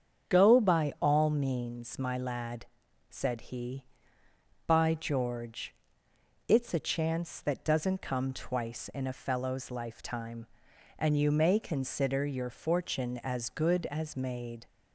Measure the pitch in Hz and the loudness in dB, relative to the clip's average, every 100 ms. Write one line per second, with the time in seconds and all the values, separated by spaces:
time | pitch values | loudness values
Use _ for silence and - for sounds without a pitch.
0 | _ _ _ 180 202 247 196 165 151 - | _ _ _ 6 8 8 6 2 2 0
1 | 151 151 156 151 135 127 120 120 120 - | 2 4 4 2 0 0 -2 -6 -10 -4
2 | 127 127 127 120 117 120 - _ _ _ | -2 -2 -4 -4 -6 -8 -12 _ _ _
3 | _ - 131 120 - 123 123 135 - _ | _ -4 -2 -2 -6 -8 -6 -8 -12 _
4 | _ _ _ _ _ _ - 160 160 160 | _ _ _ _ _ _ 2 4 4 0
5 | - 139 123 120 117 110 - _ _ _ | 0 0 0 -4 -8 -10 -14 _ _ _
6 | _ _ _ _ - 233 - 156 - - | _ _ _ _ 2 2 4 -4 -2 -2
7 | 160 165 170 - - 135 - 156 190 185 | 0 0 -4 -6 -4 -2 0 2 2 -2
8 | - 131 131 131 - 123 117 117 - 139 | -2 -2 -2 -4 -4 -4 -4 -8 -10 -6
9 | 131 127 - 127 131 131 - 123 120 - | -4 -4 -4 -2 -2 -4 -6 -6 -6 -10
10 | - 117 113 117 110 - _ - - - | -8 -6 -6 -10 -12 -20 _ -20 -20 -2
11 | 156 147 147 151 165 208 - 143 131 - | 2 4 4 4 4 2 0 -4 -4 -2
12 | 135 135 143 131 123 - - 175 - - | 0 0 -2 -2 -4 -6 -2 0 -2 -4
13 | 123 123 - 127 117 - 165 180 170 156 | -4 -4 -4 -4 -6 -2 0 0 -2 -6
14 | 156 131 131 123 120 117 - _ _ | -6 -4 -4 -4 -8 -10 -14 _ _